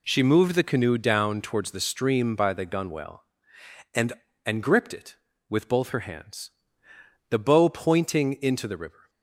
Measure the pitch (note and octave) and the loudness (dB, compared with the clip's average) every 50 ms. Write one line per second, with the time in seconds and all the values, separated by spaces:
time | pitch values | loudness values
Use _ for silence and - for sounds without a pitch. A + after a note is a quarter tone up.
0 | _ - - C#3 C3 C3 D3 E3+ F#3 F3+ F3 F3+ E3 - - B2+ A#2+ A#2+ A#2+ A2+ | _ -2 0 2 4 4 6 4 4 4 0 -2 0 0 0 2 2 2 2 2
1 | A2 A#2+ G#2+ G#2+ G#2+ G#2 G#2 G#2 - - - G#2+ F#2 - - F#2 - - - - | 2 2 2 2 2 0 -2 -4 -6 -4 -4 -4 -4 -4 -8 -6 -6 -6 -4 -2
2 | C3 C3+ C3+ B2+ A#2+ A#2 A2 G#2 G#2 G2 F#2+ F#2 F#2+ E2+ G2+ F#2+ F#2+ F2+ D#2+ D#2 | -2 0 2 2 0 0 0 0 0 0 0 -4 -8 -6 -6 -6 -6 -8 -10 -10
3 | D2 - - - _ _ _ _ _ _ - - - - - - - _ _ A#2+ | -12 -12 -16 -20 _ _ _ _ _ _ -20 -20 -20 -20 -20 -20 -20 _ _ -2
4 | A#2 A#2 - _ _ _ _ _ _ A2 G#2+ A2 G#2 C3+ F3+ A#3+ - - - - | -2 -2 -4 _ _ _ _ _ _ -4 -4 -2 2 2 2 2 2 -2 -12 -12
5 | - - - _ _ _ _ _ _ _ G#2+ A2 - _ B2 B2 B2+ - - A#2+ | -12 -20 -20 _ _ _ _ _ _ _ -4 -4 0 _ 0 0 0 -2 -6 -6
6 | - - E2 D2+ - G#2+ - - - - _ _ _ _ _ _ _ - - - | -6 -8 -14 -14 -16 -18 -16 -16 -16 -16 _ _ _ _ _ _ _ -20 -20 -20
7 | - _ _ _ _ _ A#2 A2+ G#2 C3 D3 D#3+ E3+ E3 - - - E3 D#3+ E3+ | -20 _ _ _ _ _ -4 0 4 6 6 6 6 4 2 0 0 2 2 2
8 | E3 - - D#3 C#3+ C3+ C#3 - - C3+ C3 B2 - G#2+ G2 E2 E2 D2 _ _ | 2 0 0 0 0 0 -2 -2 -2 -2 -2 -2 -4 -8 -8 -8 -10 -14 _ _
9 | _ _ _ _ | _ _ _ _